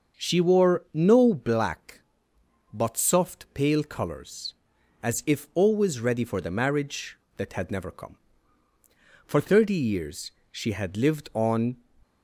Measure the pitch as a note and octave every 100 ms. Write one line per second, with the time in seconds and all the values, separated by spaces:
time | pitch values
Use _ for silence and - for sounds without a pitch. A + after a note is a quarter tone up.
0 | _ _ - F3 F3 F#3 F3+ F3 _ D3+
1 | F3 B3 B3 D#3+ A#2 A2+ G2+ D#2 - -
2 | _ _ _ _ _ _ _ G#2+ A#2 -
3 | - F3+ F3+ - - - C#3+ D3+ D3 -
4 | F#2 C2+ D2 - - _ _ _ _ _
5 | A2+ A#2 - C#3+ - E3 G3+ G#3+ G3+ B2+
6 | A#2+ B2 A#2 G2 E2+ F#2+ C3 D3 C#3+ -
7 | - - _ - G2+ - C#3+ F#2+ F2 -
8 | - - _ _ _ _ _ _ _ _
9 | _ _ _ D3 - G3+ G#3 F#3 A#2+ F#2+
10 | D2 D#2+ - _ _ - A2+ G2 F#2+ G2
11 | C#3 D#3 - A2+ A2+ A2+ A#2 B2+ _ _
12 | _ _